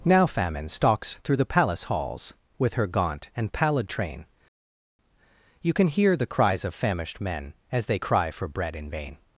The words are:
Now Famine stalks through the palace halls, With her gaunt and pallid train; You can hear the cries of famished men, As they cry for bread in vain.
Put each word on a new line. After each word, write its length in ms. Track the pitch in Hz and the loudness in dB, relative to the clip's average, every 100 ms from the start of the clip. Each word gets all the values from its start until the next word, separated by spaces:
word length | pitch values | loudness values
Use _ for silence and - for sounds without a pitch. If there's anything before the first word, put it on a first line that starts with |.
Now 220 | 170 185 | 6 4
Famine 460 | 180 - 87 76 78 | 4 0 -2 -4 -6
stalks 480 | - 135 107 - - | 2 2 2 -2 -6
through 120 | - 135 | -2 0
the 100 | 135 | 2
palace 380 | 180 135 87 | 2 2 0
halls, 500 | - 90 69 64 - - _ _ | -2 -2 -2 -8 -10 -14 _ _
With 180 | 127 - | -2 0
her 120 | 101 | 0
gaunt 420 | 98 87 73 - - | 2 0 -2 -8 -6
and 160 | 110 | -6
pallid 380 | - 156 143 101 | 0 0 0 -2
train; 360 | - 87 67 - _ _ _ _ _ _ _ _ _ _ _ _ _ | -4 -6 -8 -16 _ _ _ _ _ _ _ _ _ _ _ _ _
You 120 | 170 | 0
can 140 | 160 185 | 2 2
hear 280 | 147 202 165 | 4 4 4
the 100 | 123 | 0
cries 380 | - 107 95 | 2 4 2
of 100 | 92 | -2
famished 460 | - 113 90 82 - | -2 -2 0 -4 -6
men, 340 | 98 80 71 - _ | -4 -4 -8 -16 _
As 160 | 127 110 | -4 -2
they 140 | 101 | -2
cry 320 | - 107 82 | 2 0 0
for 160 | - 85 | -4 -6
bread 300 | 82 82 78 | -4 -6 -6
in 160 | 76 | -8
vain. 280 | 78 73 73 _ | -8 -8 -14 _